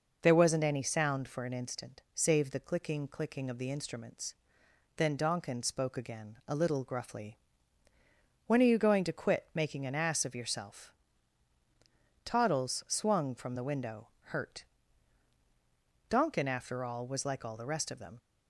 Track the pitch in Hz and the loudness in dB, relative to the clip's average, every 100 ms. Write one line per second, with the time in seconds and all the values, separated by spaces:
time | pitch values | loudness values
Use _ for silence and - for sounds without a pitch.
0 | _ _ 170 165 170 160 151 143 - 165 | _ _ 6 8 8 6 2 0 0 0
1 | 151 135 127 - 123 123 123 - 123 131 | 0 0 -4 -6 -6 -6 -6 -10 -12 -20
2 | _ - - 156 139 131 - 175 - 151 | _ -2 4 4 2 -4 -4 -4 -2 -4
3 | 143 - 156 - 131 120 127 143 - 120 | -6 -6 -6 -4 -6 -4 -6 -6 -6 -10
4 | 117 - - - _ _ _ _ _ - | -12 -10 -12 -12 _ _ _ _ _ 0
5 | 160 139 156 175 - 123 - - 131 - | 0 2 0 0 -2 -4 -4 -2 -2 -4
6 | 117 110 107 107 - 147 170 143 127 127 | -8 -10 -12 -16 -6 0 2 0 -2 -6
7 | - 113 107 - _ _ _ _ _ _ | -6 -10 -12 -16 _ _ _ _ _ _
8 | _ _ _ _ - 233 247 226 214 202 | _ _ _ _ 2 6 8 8 6 4
9 | 170 - - 175 - 165 156 143 135 143 | 2 -2 2 0 0 -2 -2 -2 -4 0
10 | 165 151 131 120 113 - 101 - - _ | 0 0 -2 -4 -6 -6 -8 -16 -20 _
11 | _ _ _ _ _ _ _ _ _ _ | _ _ _ _ _ _ _ _ _ _
12 | _ _ - 233 233 139 127 - - - | _ _ -2 2 4 2 0 -6 -4 -2
13 | 214 202 139 120 127 123 127 143 123 107 | 2 2 0 -4 -6 -6 -4 -4 -4 -10
14 | 110 _ - 156 - - - _ _ _ | -16 _ -8 -8 -8 -14 -20 _ _ _
15 | _ _ _ _ _ _ _ _ _ _ | _ _ _ _ _ _ _ _ _ _
16 | _ 233 320 - 139 127 - 127 123 120 | _ 2 2 0 -2 -4 -4 -6 -6 -6
17 | 123 135 143 135 117 110 120 156 - - | -6 -4 -4 -6 -8 -10 -6 -6 -6 -8
18 | 92 117 _ _ | -12 -18 _ _